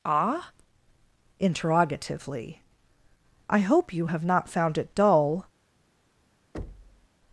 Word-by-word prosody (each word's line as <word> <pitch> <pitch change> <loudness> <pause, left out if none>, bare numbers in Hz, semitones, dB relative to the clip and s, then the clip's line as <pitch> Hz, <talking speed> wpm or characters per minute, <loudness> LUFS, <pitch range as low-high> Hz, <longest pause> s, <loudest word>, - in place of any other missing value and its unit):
"Ah?" 350 +2 0 0.9
interrogatively. 165 -4 -2 0.8
"I 210 - +3
hope 305 - +3
you 170 0 -3
have 165 -1 -4
not 180 0 +1
found 165 -2 -1
it - - -5
dull." 185 -4 +4
170 Hz, 80 wpm, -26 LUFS, 165-200 Hz, 0.9 s, dull